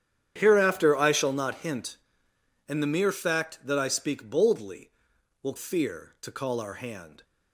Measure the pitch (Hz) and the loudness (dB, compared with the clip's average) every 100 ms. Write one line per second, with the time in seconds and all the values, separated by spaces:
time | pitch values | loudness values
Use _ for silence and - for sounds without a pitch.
0 | _ _ _ - 208 208 190 185 156 139 | _ _ _ 2 6 6 6 4 4 6
1 | 147 147 143 139 131 120 165 127 - - | 4 4 0 0 -4 -4 -6 -6 -8 -16
2 | _ _ _ _ _ _ - 151 147 156 | _ _ _ _ _ _ -8 -4 -2 0
3 | 196 185 175 160 156 - 127 143 135 - | 0 0 -2 -2 -4 -12 -4 -2 -2 -2
4 | 151 139 110 135 226 208 101 87 - _ | -4 -6 -4 2 2 2 -6 -16 -20 _
5 | _ _ _ _ 135 127 - 180 127 80 | _ _ _ _ -10 -10 -6 -2 -2 -6
6 | 80 _ - - 135 120 104 92 123 101 | -16 _ -16 -8 -6 -4 -6 -10 -10 -12
7 | 82 73 _ _ _ | -16 -20 _ _ _